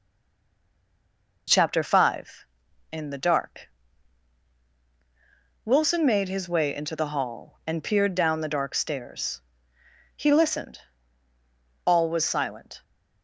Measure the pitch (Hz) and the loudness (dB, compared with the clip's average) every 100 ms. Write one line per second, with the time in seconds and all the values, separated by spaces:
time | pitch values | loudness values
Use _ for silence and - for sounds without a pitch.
0 | _ _ _ _ _ _ _ _ _ _ | _ _ _ _ _ _ _ _ _ _
1 | _ _ _ _ - - 165 165 151 190 | _ _ _ _ 0 2 2 0 2 4
2 | 147 90 - - - _ _ _ _ 160 | 4 0 -12 -20 -20 _ _ _ _ -10
3 | 151 139 170 156 - - - _ _ _ | -8 -2 2 0 0 -20 -20 _ _ _
4 | _ _ _ _ _ _ _ _ _ _ | _ _ _ _ _ _ _ _ _ _
5 | _ _ _ _ _ _ 214 277 311 339 | _ _ _ _ _ _ 2 4 4 2
6 | 302 202 190 190 175 170 147 - 147 160 | 4 2 0 -4 -2 0 0 -2 -6 -4
7 | 151 147 127 113 - _ - 165 - 208 | -2 -2 -4 -6 -14 _ -6 -6 0 0
8 | 202 180 165 160 156 147 139 - - 139 | 2 2 0 0 -2 -2 -2 -6 -6 -6
9 | 123 - - - _ _ _ _ _ _ | -8 -10 -10 -10 _ _ _ _ _ _
10 | _ - 294 294 320 - - - _ _ | _ -2 4 4 4 -2 -8 -16 _ _
11 | _ _ _ _ _ _ _ _ - 175 | _ _ _ _ _ _ _ _ 2 2
12 | 165 165 - 151 123 - - - _ _ | 2 0 -2 -2 -4 -6 -18 -20 _ _
13 | _ _ | _ _